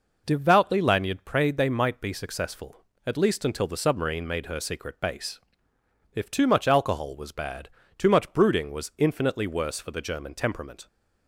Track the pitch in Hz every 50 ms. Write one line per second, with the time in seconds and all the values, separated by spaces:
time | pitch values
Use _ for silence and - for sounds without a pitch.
0 | _ _ _ _ _ - 151 143 139 165 180 202 - - 180 202 175 120 98 95
1 | 95 95 95 92 _ - - 135 147 147 143 139 135 135 123 117 123 127 123 _
2 | - 101 92 - - - - - 90 - - - - - - _ _ _ _ _
3 | _ 123 123 139 185 214 196 - - 131 113 - 104 82 85 - - 151 151 85
4 | 82 80 80 82 85 82 85 85 80 - 82 78 - - 90 - - 73 - _
5 | - 87 71 - - - - - _ _ _ _ _ _ _ _ _ _ _ _
6 | _ _ _ 113 - - - - 277 262 208 - - 131 139 143 - - 90 76
7 | 76 69 69 71 73 73 - - 76 69 64 67 - - _ _ _ _ _ -
8 | - 196 202 165 - - _ 147 202 220 127 85 73 71 71 76 76 - _ -
9 | 147 156 - - 135 131 - 113 107 92 80 82 80 76 - - - - 82 85
10 | 78 - 82 76 71 69 71 - - 117 98 - 76 69 60 - - _ _ _
11 | _ _ _ _ _